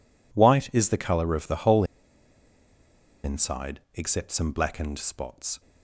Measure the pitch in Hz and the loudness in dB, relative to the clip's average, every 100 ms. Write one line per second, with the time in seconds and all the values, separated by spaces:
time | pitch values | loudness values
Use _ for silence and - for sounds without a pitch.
0 | _ _ _ - 113 139 - 123 107 107 | _ _ _ 6 6 6 2 0 2 -2
1 | - 87 82 80 - 78 - 110 92 _ | 0 0 0 -2 -4 0 4 4 2 _
2 | _ _ _ _ _ _ _ _ _ _ | _ _ _ _ _ _ _ _ _ _
3 | _ _ 71 71 - 65 67 69 _ - | _ _ -6 -4 -4 -6 -8 -12 _ -8
4 | 85 95 - - 80 78 78 - 76 69 | -4 -4 -4 -4 -2 0 -2 -2 -8 -8
5 | - - 64 - - - _ _ | -10 -10 -12 -10 -12 -12 _ _